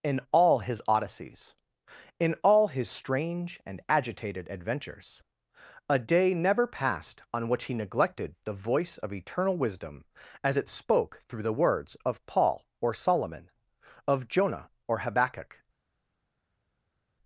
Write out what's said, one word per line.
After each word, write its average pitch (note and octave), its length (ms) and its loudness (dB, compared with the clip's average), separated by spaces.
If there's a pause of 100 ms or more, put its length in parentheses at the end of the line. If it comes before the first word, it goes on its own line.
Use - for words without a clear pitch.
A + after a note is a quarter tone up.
In C#3 180 0 (100)
all E3 260 6
his A2 300 -4
Odysseys, - 680 -2 (640)
in E3 140 2 (100)
all G#3 260 8
his C3 200 -2
strange E3+ 760 -4
and F#2 200 -10
agitated G#2+ 640 -2
adventures, G2 720 -8 (680)
a C#3 120 2
day F3 340 4
never G3 320 2
passed B2+ 560 -4 (100)
on A#2 160 -4
which A#2+ 180 0
he B2+ 100 -4
neglected A2+ 680 -2
the G#2 140 -6
voice B2 400 -2
of G2+ 160 -8
eternal F3+ 440 -4
wisdom F2+ 480 -6 (380)
as C#3 140 2
it - 140 -2
spoke - 580 0
through G#2+ 160 -8
the A2 160 -2
words G2 460 0
of B2 200 -4
Paul - 400 0 (140)
or A#2 140 0
Solomon, F#2 580 -2 (560)
of C3+ 220 0
Jonah E3 400 0 (180)
or A2 120 0
Habakkuk. B2 640 -2 (1600)